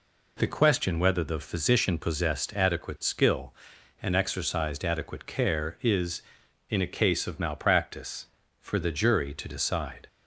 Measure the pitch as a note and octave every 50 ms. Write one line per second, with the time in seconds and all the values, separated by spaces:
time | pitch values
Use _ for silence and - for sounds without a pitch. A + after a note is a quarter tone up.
0 | _ _ _ _ _ _ _ - A#2+ - - - D#3 D3+ C#3 - - F#2+ F2 E2
1 | F2 F#2+ F#2+ F2+ D#2+ C#2+ D#2+ D2+ - - - E2+ - - B2 - - - F2 D#2+
2 | - F2+ D#2 D2 E2+ D#2+ D2+ D2+ - - - G2+ F#2+ F#2 F2 E2 - - - -
3 | - - - - C#3 A#2 D#2+ C2 C2+ - _ - - - - - - _ _ _
4 | - G2 F2+ F#2+ F#2+ - - F#2 - - - E2+ D#2+ D#2 D2 D2 - E2+ D#2+ D#2
5 | D2+ - - C#2+ - - - - B2+ G2 E2 D#2 D#2 D#2+ - _ - A#2 G#2 F#2
6 | F2 F2 - - - - - _ _ _ _ _ _ _ A2 G2 F#2 - - -
7 | A2 G2 F2 - - - D#2+ D#2 F2 D#2 D2+ - - G#2 F#2 F2 - - - -
8 | - - - - - _ _ _ _ _ _ _ _ - - G2 E2 F2 D#2+ D#2
9 | G#2 A#2 A2+ E2+ C#2+ C#2+ C#2+ - - - - C#2+ - - F2+ E2 D2+ C#2+ C#2 -
10 | - - _ _ _